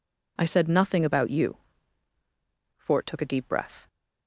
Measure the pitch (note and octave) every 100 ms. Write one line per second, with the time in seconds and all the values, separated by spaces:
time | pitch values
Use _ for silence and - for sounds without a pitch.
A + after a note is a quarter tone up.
0 | _ _ _ - E3 F3+ D#3+ E3+ F#3+ F3+
1 | D3+ C#3+ B2 D3 C3 - _ _ _ _
2 | _ _ _ _ _ _ _ _ - C#3+
3 | - D#3 C#3+ C3+ - - - - - _
4 | _ _